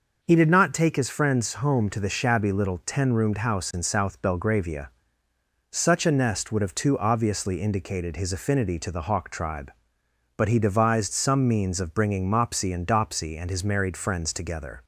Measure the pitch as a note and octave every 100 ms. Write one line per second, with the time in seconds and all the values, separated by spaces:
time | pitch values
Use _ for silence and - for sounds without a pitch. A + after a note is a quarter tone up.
0 | _ _ - E3 D#3+ F3+ F3 C3 E3 -
1 | B2 - D3 C3 A2 - C#3+ C3 G#2 G#2+
2 | G2 - B2+ A#2 G#2 G2 G2 F2+ - -
3 | C3+ A2+ G#2+ G2+ A#2+ G2+ - F2+ E2+ G#2+
4 | G2 - G2+ F2+ A2 A2 E2+ D2 C#2 _
5 | _ _ _ _ _ _ _ - - E3+
6 | F3 C#3 B2 G2 - A2 G2 - D3 C#3
7 | G#2 A#2 A2 F#2+ G2+ F2+ G#2 G2+ - F#2+
8 | F2 E2 F#2+ F#2 - C#3 F#2+ E2+ - E2+
9 | D#2 G2+ - - E2 D2+ C2+ _ _ _
10 | _ _ _ - G#2+ A#2 G#2+ G2+ A2+ A2+
11 | G2+ - - C3+ B2+ A2 F#2+ F2+ F2 -
12 | G#2 G2 F#2+ A2+ A#2 - F#2+ F2 F2 A2+
13 | G#2+ - D#2+ D#2+ F2 F#2 G2+ G2+ F#2+ E2+
14 | - F2+ E2 - F2+ E2 C#2+ A1